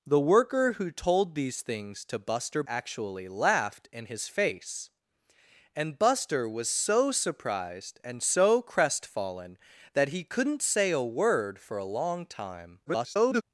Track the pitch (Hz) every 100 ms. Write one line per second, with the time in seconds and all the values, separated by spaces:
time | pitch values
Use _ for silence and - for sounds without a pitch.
0 | - 143 143 214 247 262 254 214 180 -
1 | 180 185 196 151 131 - - 110 104 101
2 | - 117 101 117 - 156 139 117 - -
3 | 104 95 92 98 165 202 104 - - 117
4 | 113 110 - - 196 92 - - - _
5 | _ _ _ _ _ _ _ - 156 143
6 | 220 269 - 139 113 113 117 - - 220
7 | 277 254 185 151 120 101 90 92 - -
8 | 123 123 - 185 196 233 240 - 151 -
9 | - - 98 92 90 92 - - - 139
10 | 139 180 165 - 269 294 - 214 196 156
11 | 120 120 220 156 101 95 - 104 95 110
12 | 170 175 170 - 101 87 87 87 - 170
13 | 123 196 240 233 -